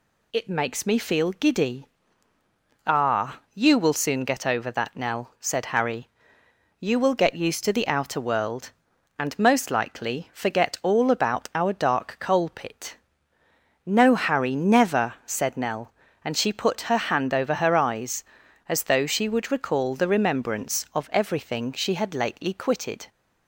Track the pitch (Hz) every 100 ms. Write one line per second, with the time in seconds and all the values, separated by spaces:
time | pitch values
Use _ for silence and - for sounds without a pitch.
0 | _ _ _ 226 - 170 143 - 202 226
1 | - 160 165 190 302 247 135 127 - _
2 | _ _ _ _ _ _ _ _ - 151
3 | 143 113 123 - _ - 277 277 156 143
4 | - 131 131 127 135 123 123 117 117 -
5 | 120 117 120 _ - 135 - 123 117 117
6 | - _ _ _ _ _ _ _ 185 240
7 | 262 262 180 170 170 - - 151 - 143
8 | 135 143 120 113 107 123 - _ _ _
9 | _ - 147 - 220 269 - 123 110 -
10 | 117 135 - - 196 185 170 - 180 214
11 | 254 247 123 120 - 165 185 196 139 123
12 | - - - 185 170 - - - - -
13 | _ _ _ _ _ _ _ _ - 208
14 | 254 226 - 147 127 139 180 233 214 139
15 | 117 - - - 135 127 120 110 117 _
16 | _ _ - 151 214 208 226 - - 233
17 | - 151 135 135 135 151 165 165 135 110
18 | 120 - - - _ _ - 165 - 135
19 | 143 - 214 226 - 269 - 147 131 135
20 | 180 208 202 135 120 110 - - - -
21 | - - 208 160 - 117 120 - - 180
22 | 208 151 120 - 175 190 - 247 - 104
23 | - _ _ _